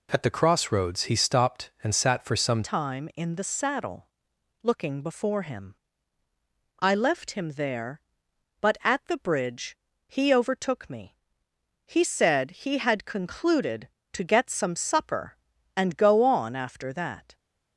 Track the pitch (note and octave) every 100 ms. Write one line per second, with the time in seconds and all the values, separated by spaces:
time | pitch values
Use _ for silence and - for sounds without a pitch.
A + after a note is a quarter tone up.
0 | _ - A#2+ - E3 E3+ - G#2 F2+ F2+
1 | - A2+ - B2+ B2 - - _ A2 G#2
2 | C3 B2 - A2+ - A2+ G#2+ F#3 C#3+ C3
3 | D3+ - E3 E3+ F#3+ - C#4 C#4 G2+ F#2
4 | _ _ _ _ _ _ A3+ A#3 D#3+ C#3
5 | D3+ - G#3+ G#3 D#3+ A2 G2 - _ _
6 | _ _ _ _ _ _ _ _ F#3+ G3+
7 | B3+ E4+ - - E3 C#3 C#3+ B2 A#2 C#3+
8 | _ _ _ _ _ _ G#3 A3 G#3+ C4+
9 | - F4 - D3 B2 A#2+ - - _ _
10 | _ - C#4 B3+ A#3+ C4 - B3+ - B2
11 | F#2 _ _ _ _ _ _ _ _ D#4+
12 | F4 - F#3 C#3+ C3 - C4+ C#4 A#3 G#3+
13 | - G3+ F3+ - E4+ D#4+ D#3 A2 - _
14 | _ - E3+ G#3+ - - F#3 E3+ - D#4
15 | - G#2 - _ _ _ _ - F#3+ D3+
16 | G#3 G#3+ B3+ A3+ A2+ C3 B2+ - C3 C#3+
17 | E3 A2+ _ _ _ _ _